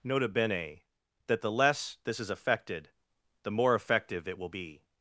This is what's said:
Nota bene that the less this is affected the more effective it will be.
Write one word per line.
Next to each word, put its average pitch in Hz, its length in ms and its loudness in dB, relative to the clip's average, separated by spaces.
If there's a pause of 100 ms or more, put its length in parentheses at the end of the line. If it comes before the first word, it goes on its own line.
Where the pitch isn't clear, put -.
Nota 131 240 0
bene 95 560 -2 (440)
that 117 140 2
the 107 100 -2
less 135 520 2
this 113 160 -6
is 104 100 -6
affected 98 600 -4 (540)
the 104 80 -6
more 120 240 4
effective 101 520 -2
it 92 120 -8
will 90 120 -8
be. 85 400 -12 (140)